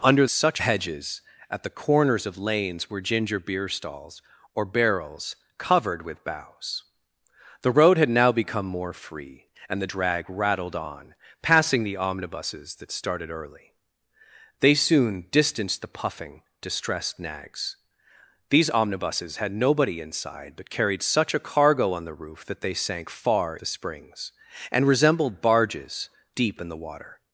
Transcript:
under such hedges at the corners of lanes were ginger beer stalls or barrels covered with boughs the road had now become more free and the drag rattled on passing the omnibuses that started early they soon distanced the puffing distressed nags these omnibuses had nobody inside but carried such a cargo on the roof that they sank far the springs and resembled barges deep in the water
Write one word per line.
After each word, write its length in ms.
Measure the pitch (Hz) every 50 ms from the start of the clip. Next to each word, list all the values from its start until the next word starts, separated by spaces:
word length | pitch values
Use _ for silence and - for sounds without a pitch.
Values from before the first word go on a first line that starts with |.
| -
under 220 | 131 135 139 139 127
such 300 | - - - 156 - -
hedges 600 | - 123 110 95 - 87 78 73 71 - - - _ - - _ - _
at 140 | - 104 -
the 60 | 92
corners 540 | _ - - - 147 147 147 139 120 104 -
of 140 | 104 87 95
lanes 500 | 98 107 107 104 101 92 87 85 - _
were 140 | 107 98
ginger 360 | 92 - 113 113 110 101 107 98
beer 300 | 82 - 95 95 98 92
stalls 540 | - - - 80 71 71 73 73 - - _ _ - _ _ _ _
or 100 | 113 107
barrels 720 | 95 101 120 120 110 101 90 80 73 76 80 - - - _ _ _ _ -
covered 440 | - - 180 180 - 101 87 78
with 220 | 80 85 78 _ _
boughs 600 | - 78 76 71 - - _ - - - - _ _ _ _ _ _ _ _ _ _ _ _ - - - _
the 100 | - 127
road 280 | 117 143 156 175 185 165
had 100 | 156 123
now 240 | 117 123 123 123
become 320 | 117 117 104 - - 110 95
more 300 | 95 92 90 90 87 85
free 540 | - - - 80 76 71 67 67 - _ _ _ - - -
and 140 | 98 98
the 40 | 98
drag 440 | 92 98 95 92 90 87 87 82 -
rattled 460 | 92 98 104 104 101 92 90 90 82
on 400 | 85 80 76 71 71 73 - _ _ _ - - _
passing 420 | - - 165 160 156 - 139 120 110
the 140 | 104 98
omnibuses 760 | 92 95 95 95 95 90 85 85 78 78 - - 76 73 71 -
that 180 | _ - - -
started 360 | - - 101 90 87 82 80
early 440 | 82 80 78 71 73 - _ _ _ _ _ _ _ _ _ _ _ _ _ _ - - - _ _ _
they 120 | - 139 147
soon 540 | 143 - - 170 147 123 113 101 92 87 _
distanced 500 | - 143 147 - - - 104 95 - -
the 60 | - -
puffing 540 | _ - - 101 - - 85 73 73 76 _ _ _ _
distressed 580 | - 92 - - - - 98 87 - - - -
nags 560 | 87 80 76 73 71 - - - - - - _ _ _ _ _ _ _ _ _ _ _ _ _ _ _
these 200 | 139 151 160 -
omnibuses 680 | - 113 110 104 98 92 95 82 - - 90 82 -
had 140 | - 107 98
nobody 480 | 98 107 123 135 151 147 139 110 85 82
inside 540 | 78 78 76 - - - 71 71 71 71 69
but 140 | - - -
carried 340 | - - 113 101 98 92 -
such 300 | - - 151 156 - -
a 80 | 147
cargo 500 | - - - 143 143 147 151 127 113 95
on 140 | 90 87 82
the 80 | 82 78
roof 320 | 76 78 78 78 - -
that 160 | - 101 _
they 120 | - 95 90
sank 360 | - - - 95 85 82 -
far 480 | - - - 127 110 101 90 82 80
the 100 | 80 -
springs 680 | - - - - 90 78 73 73 76 - - - - _ _ _ _ - - - -
and 160 | - 127 135
resembled 560 | 139 135 117 147 151 165 165 151 127 98 -
barges 680 | - 113 113 117 113 107 - 73 67 71 - - - - _ _ _ _ _
deep 240 | - 123 107 - -
in 80 | 87
the 100 | 87 82
water 440 | 80 82 80 76 73 - - - _ _ _